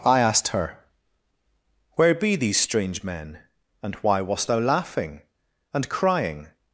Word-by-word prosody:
I 130 Hz, +1 st, +6 dB
asked 110 Hz, -3 st, +4 dB
her: -, -, -4 dB, 1.1 s
Where 165 Hz, +1 st, +5 dB
be 205 Hz, +4 st, +1 dB
these 110 Hz, -, +2 dB
strange 95 Hz, -6 st, 0 dB
men 80 Hz, -5 st, -10 dB, 0.5 s
and -, -, -6 dB
why 100 Hz, -2 st, +2 dB
wast 100 Hz, +3 st, -3 dB
thou 120 Hz, -1 st, +1 dB
laughing, 115 Hz, -, -2 dB, 0.5 s
and 135 Hz, -2 st, -3 dB
crying? 80 Hz, -, -1 dB
110 Hz, 135 wpm, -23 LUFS, 90-145 Hz, 1.1 s, I